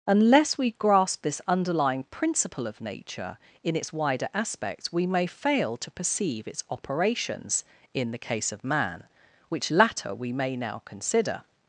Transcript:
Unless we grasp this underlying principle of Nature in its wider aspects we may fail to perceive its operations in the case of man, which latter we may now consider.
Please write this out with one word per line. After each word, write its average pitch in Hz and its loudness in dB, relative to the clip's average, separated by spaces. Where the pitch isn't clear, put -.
Unless 226 6
we 254 0
grasp 196 4
this 147 -4
underlying 165 2
principle - -2
of 110 -8
Nature 98 -8
in 165 0
its - -4
wider 139 0
aspects - -6
we 175 0
may 180 0
fail 170 0
to - -12
perceive 151 -4
its - -8
operations 139 -2
in 120 -2
the 117 -6
case - -4
of 104 -12
man, 127 -2
which 156 -4
latter 175 4
we 120 -6
may 131 -2
now 110 -6
consider. 123 -2